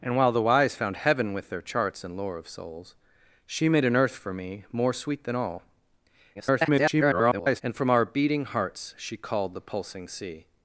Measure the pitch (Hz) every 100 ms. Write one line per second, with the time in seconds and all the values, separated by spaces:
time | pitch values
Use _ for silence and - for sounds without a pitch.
0 | 127 123 127 117 113 131 139 - 104 95
1 | 147 139 107 98 - 90 - 123 101 -
2 | 90 92 98 85 80 - 87 82 90 _
3 | _ _ _ _ _ - 160 156 127 120
4 | 131 - 98 92 92 101 - 117 123 120
5 | - 143 - 123 110 87 _ _ _ _
6 | _ _ _ 101 - 131 160 143 151 156
7 | 147 - 117 101 110 123 123 - 131 123
8 | 113 139 147 147 135 117 92 - - -
9 | - 113 - 107 95 92 - 104 92 98
10 | 87 - 95 80 _ _